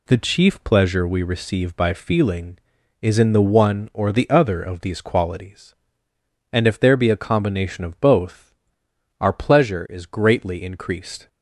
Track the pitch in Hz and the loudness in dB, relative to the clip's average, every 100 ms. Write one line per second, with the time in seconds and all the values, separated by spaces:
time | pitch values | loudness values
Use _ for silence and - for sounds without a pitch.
0 | _ 123 - - 190 - - 104 95 92 | _ 0 0 2 0 0 0 2 2 0
1 | 87 92 90 90 - 95 90 - 87 - | -2 -2 -4 -6 -6 -6 -6 -2 -4 -4
2 | - 170 131 87 87 90 _ _ _ _ | -2 0 0 -2 -12 -18 _ _ _ _
3 | 110 107 110 107 101 110 104 101 107 - | -2 2 4 4 4 4 4 0 -8 -4
4 | 104 107 127 151 123 87 87 87 95 87 | -2 0 2 2 2 -2 -6 -8 -6 -8
5 | - 92 85 92 95 _ - _ _ _ | -4 -2 -2 -6 -14 _ -20 _ _ _
6 | _ _ _ _ _ 120 113 - 127 131 | _ _ _ _ _ 0 0 2 2 4
7 | 120 107 - 110 101 98 92 - 87 - | 2 0 0 -2 -2 -4 -6 -6 -10 0
8 | 139 107 90 - _ _ _ _ _ _ | 2 2 0 -14 _ _ _ _ _ _
9 | _ _ 95 - - 147 120 90 - 90 | _ _ -2 -2 2 2 2 -4 -10 -14
10 | 85 - 107 120 95 90 92 92 - 85 | -12 0 2 2 -2 -8 -10 -10 -8 -8
11 | - - _ _ | -8 -20 _ _